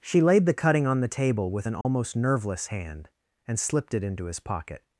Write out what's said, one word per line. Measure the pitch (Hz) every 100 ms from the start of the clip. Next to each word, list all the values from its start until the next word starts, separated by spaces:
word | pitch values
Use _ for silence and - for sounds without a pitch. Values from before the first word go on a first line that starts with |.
She | - 175
laid | 165 202 175
the |
cutting | - 160 151 139
on | 131
the |
table | 123 - 131 110 92
with | 101
an | 110
almost | 110 127 127 117
nerveless | 117 127 135 104 90 -
hand, | 104 82 78 78 _ _ _ -
and | 113
slipped | - 151 -
it | 113
into | 98 92 87
his | 82
pocket. | - 90 - 71 _